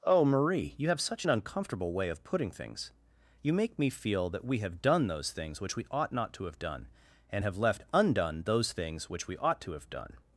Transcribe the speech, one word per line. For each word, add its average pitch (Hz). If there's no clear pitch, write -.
"Oh, 180
Marie, 143
you 151
have 170
such -
an 175
uncomfortable 104
way 92
of 85
putting 143
things. 57
You 147
make 214
me 143
feel 98
that 92
we 127
have 92
done 147
those 78
things 78
which 95
we 113
ought 143
not 120
to 123
have 85
done, 69
and 101
have 95
left 110
undone 98
those 113
things 80
which -
we 92
ought 160
to 95
have 76
done." -